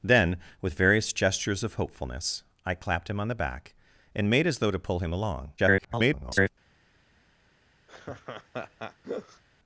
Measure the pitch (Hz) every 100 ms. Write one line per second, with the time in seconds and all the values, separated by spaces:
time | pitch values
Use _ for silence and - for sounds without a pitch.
0 | 95 120 85 87 - - 95 - 92 107
1 | - - 95 - - 98 113 - 90 -
2 | 67 64 - - _ _ - 90 - 85
3 | - 101 107 117 71 65 - _ _ _
4 | _ - 101 123 175 131 107 95 - 90
5 | 87 87 107 67 71 - 98 98 - 117
6 | 120 - 60 - 98 _ _ _ _ _
7 | _ _ _ _ _ _ _ _ _ -
8 | - 123 - 107 _ - - _ 113 _
9 | - - - - _ _